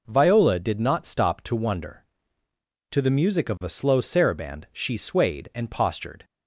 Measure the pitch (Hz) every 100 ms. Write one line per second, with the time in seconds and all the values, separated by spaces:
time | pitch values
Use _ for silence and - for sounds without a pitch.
0 | - 120 160 214 151 90 101 104 120 160
1 | - - 92 - - 117 110 92 78 -
2 | _ _ _ _ _ _ _ _ _ 143
3 | 131 135 180 185 - 101 87 - 139 131
4 | - 175 143 78 73 73 - - - 113
5 | - 185 117 73 - 120 117 - 101 -
6 | - - - _